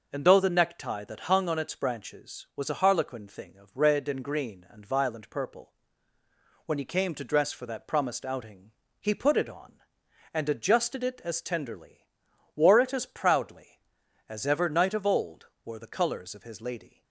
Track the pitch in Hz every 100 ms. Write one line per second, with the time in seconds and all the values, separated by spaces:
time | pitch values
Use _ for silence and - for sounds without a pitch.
0 | _ 143 147 190 185 175 165 - 135 104
1 | 104 107 - 190 180 160 156 - 135 117
2 | - 98 - - - - 139 139 190 185
3 | - 117 101 - 92 95 98 127 151 147
4 | 131 135 131 147 127 95 92 110 101 135
5 | 135 113 110 143 131 - - _ _ _
6 | _ _ _ _ _ _ - 147 131 180
7 | 190 151 131 147 143 - 113 110 - 156
8 | 131 113 131 131 110 95 101 _ _ _
9 | 208 208 277 240 143 87 62 _ _ _
10 | _ _ _ 160 147 131 - 233 - 254
11 | 254 - 170 165 - 170 127 95 78 _
12 | _ _ _ _ _ - 165 220 254 269
13 | - - 185 151 117 82 80 _ _ _
14 | _ _ _ 110 139 147 170 151 185 208
15 | 196 175 87 - - _ - 113 - -
16 | 170 104 90 101 117 104 117 120 90 _
17 | _